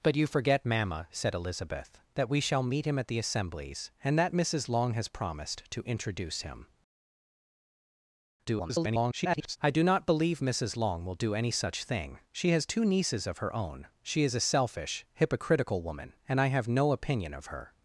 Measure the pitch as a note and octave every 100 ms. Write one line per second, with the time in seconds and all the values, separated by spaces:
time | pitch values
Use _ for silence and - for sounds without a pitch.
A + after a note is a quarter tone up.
0 | D#3+ C#3+ D3+ D3+ B2 C#3 A#2+ A2+ G2+ D#2
1 | E2 - A2 F#2 F2+ F2+ E2+ D2 - -
2 | _ - A#2+ C#3+ - C#3+ B2+ C#3 D3+ C#3
3 | A#2+ A2+ - A#2 F#2 E2 C#2+ - - _
4 | C#3 D3+ F3 F3 E3+ D#3 B2 A#2 B2 A#2
5 | G#2+ - G2 D2+ D2+ - - - A2+ A2+
6 | - F2+ E2+ - D#2 A#1+ - _ _ _
7 | _ _ _ _ _ _ _ _ _ _
8 | _ _ _ _ - G#2+ - E3 D3 A2
9 | A#2+ - - C#3+ - - D3 D3 F3 F#3
10 | - D#3 E3 E3 C3 A#2+ A2+ A#2 A2 E2+
11 | F2 F#2 A2+ G#2 A#2+ - F#2 - - A#2
12 | C#2 - _ - F3+ E3 - A3+ A3 F#3+
13 | F3+ A2+ G2 F2 G#2 A2+ F2 C2+ - _
14 | - D#3 C#3+ A#2 - D3 B2 - D2 -
15 | - - D#3+ B2 - D#3+ B2 F#2+ E2 C3+
16 | B2+ _ - C3 C3+ C3 A#2 B2 D3 C3
17 | - B2 D#2+ C#2+ - C#2 - _